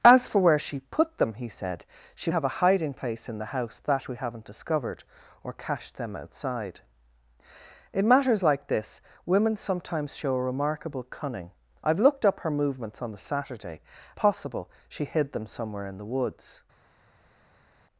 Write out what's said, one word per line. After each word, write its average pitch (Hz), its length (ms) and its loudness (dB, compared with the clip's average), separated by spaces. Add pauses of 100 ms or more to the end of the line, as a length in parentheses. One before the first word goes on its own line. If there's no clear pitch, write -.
"As 247 240 10
for 196 140 2
where 165 160 8
she 143 220 -2
put - 400 0
them," 113 160 2
he 120 120 -6
said, 90 380 -6 (300)
"she - 160 -2
have 165 160 0
a 135 160 -2
hiding 180 320 4
place 120 380 -6
in 110 80 -6
the 107 180 -8
house 120 240 -4
that 139 300 -2
we 123 60 -6
haven't 117 280 -8
discovered, 123 600 -4 (360)
or 131 120 -8
cached - 420 -8
them 107 220 -6
outside. 110 640 -8 (1120)
In 196 120 0
matters 247 380 4
like 147 240 2
this - 320 -2 (260)
women 214 300 2
sometimes 175 640 -4
show 135 180 -2
a 127 80 0
remarkable 139 600 -2
cunning. 98 480 -8 (300)
I've 160 180 2
looked 254 260 4
up 196 160 2
her 156 100 -2
movements 139 500 -2
on 113 100 -6
the 101 60 -10
Saturday 123 600 -6 (320)
possible 127 600 -2 (160)
she - 200 -6
hid 147 260 -2
them 110 140 -4
somewhere 104 400 -6
in 95 100 -8
the 104 80 -10
woods. 123 580 -4 (1400)